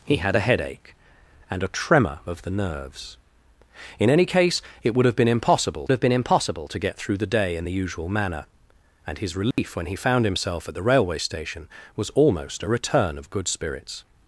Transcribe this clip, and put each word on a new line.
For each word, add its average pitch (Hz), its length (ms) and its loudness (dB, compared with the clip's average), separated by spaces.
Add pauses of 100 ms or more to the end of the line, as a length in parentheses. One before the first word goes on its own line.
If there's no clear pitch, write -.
He 147 140 2
had 98 180 0
a 101 100 2
headache, 85 500 0 (540)
and 92 140 -4
a 95 60 -2
tremor 95 560 2
of 87 160 -8
the - 80 -8
nerves. 82 680 -6 (840)
In 104 100 6
any 165 160 6
case, 180 360 2 (220)
it 113 100 2
would 123 120 4
have 120 100 4
been 120 120 4
impossible 117 640 2
have 127 100 2
been 127 120 4
impossible 120 560 0
to 95 120 -8
get 92 180 -2
through 98 220 -4
the 101 80 -2
day 95 300 0
in 85 100 -4
the 90 80 -4
usual 87 360 -4
manner, 92 380 -2 (600)
and 76 120 -8
his 87 180 -6
relief 113 400 -2
when 85 100 -4
he 95 100 -6
found 127 280 2
himself 92 440 -2
at 78 60 -12
the 87 80 -8
railway 101 360 2
station 80 480 -8 (300)
was 107 140 -4
almost 98 520 2
a 90 60 -4
return 107 500 0
of 69 120 -16
good 95 180 -4
spirits. - 560 -8 (240)